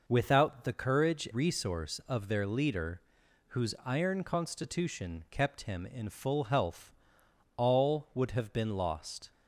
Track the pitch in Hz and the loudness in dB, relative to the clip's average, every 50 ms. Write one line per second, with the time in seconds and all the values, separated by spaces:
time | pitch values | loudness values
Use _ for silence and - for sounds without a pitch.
0 | _ _ 120 123 117 - 139 135 151 - - - - 127 117 - - 127 131 143 | _ _ 2 2 4 6 6 6 6 6 2 -4 -6 -6 -4 -2 0 2 4 4
1 | 156 165 165 147 - - 110 117 147 175 - - - 101 87 82 78 - - - | 4 4 2 0 -6 -4 -2 0 0 2 0 0 -2 -2 -2 -2 -2 -4 -8 -10
2 | - - 135 113 101 98 110 104 101 98 110 127 147 147 107 90 80 82 87 - | -4 -4 -4 -2 0 0 0 0 2 0 0 0 0 2 0 0 -2 -2 -4 -8
3 | _ _ _ _ _ _ _ _ _ _ - 127 120 110 - - - 127 127 147 | _ _ _ _ _ _ _ _ _ _ -2 -2 -2 -2 -4 -6 -6 -4 -2 0
4 | 175 185 190 190 175 - - 170 170 - - - 160 - - 175 180 147 - - | 0 0 0 -2 -2 -2 -2 -2 -2 -2 -6 -8 -8 -4 -2 -2 -2 -2 -4 -6
5 | 95 87 82 82 82 _ - - 139 143 - - - - 98 82 87 - 127 127 | -6 -6 -6 -8 -10 _ -2 -2 -2 -2 -2 -8 -8 -6 -6 -6 -6 -8 -8 -8
6 | 107 104 - - - 135 139 147 139 104 139 135 98 85 - - - - - _ | -8 -8 -8 -6 -4 -2 -2 -2 0 2 2 2 2 2 -2 -8 -20 -20 -20 _
7 | _ _ _ _ _ _ _ _ _ _ _ - 120 123 127 131 135 143 151 151 | _ _ _ _ _ _ _ _ _ _ _ 0 4 4 6 6 4 4 2 -2
8 | 143 _ _ 127 127 120 104 127 113 104 - 117 110 110 104 95 90 85 78 76 | -4 _ _ -2 0 0 0 -4 -4 -2 -2 -2 -2 0 0 0 0 0 -2 -4
9 | - - - - - - _ _ _ | -8 -12 -12 -12 -14 -18 _ _ _